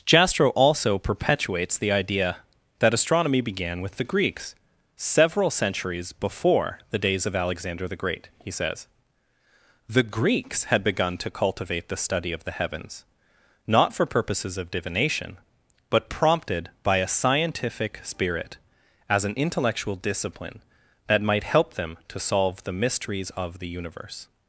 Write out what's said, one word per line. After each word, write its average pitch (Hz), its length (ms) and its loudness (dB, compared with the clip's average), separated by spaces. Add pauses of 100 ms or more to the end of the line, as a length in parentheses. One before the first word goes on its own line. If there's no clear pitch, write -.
Jastrow 160 500 4
also 127 420 4
perpetuates - 800 -2
the 104 140 0
idea 98 460 0 (420)
that 113 140 6
astronomy 143 480 2
began 90 400 -6
with 95 160 -8
the 131 60 -4
Greeks. 165 520 -4 (420)
"Several 165 520 4
centuries 92 640 -4
before 107 680 0 (100)
the 107 100 -4
days 95 260 0
of 98 100 -2
Alexander 90 520 -4
the 90 80 -6
Great," 87 340 -6 (140)
he - 80 -10
says, - 360 -6 (1000)
"the 120 160 4
Greeks 135 640 -2
had 104 180 2
begun 92 360 0
to - 120 -6
cultivate 90 580 -2
the 92 80 -4
study 87 360 -2
of 82 120 -8
the 90 120 -8
heavens, - 480 -6 (600)
not 113 280 4
for 175 120 2
purposes 98 520 -2
of 87 120 -6
divination, 92 680 -2 (520)
but - 200 2
prompted 156 600 0 (120)
by 95 160 4
a 92 100 0
scientific 131 920 -2
spirit - 560 -4 (520)
as 101 140 4
an 104 100 -2
intellectual 131 640 -2
discipline 92 680 -6 (460)
that 107 140 6
might 107 220 2
help - 300 4
them 82 240 -6 (100)
to - 120 -10
solve 95 440 0
the 98 80 -6
mysteries 98 600 -4
of 90 260 -6
the 90 100 -8
universe." 85 640 -10 (180)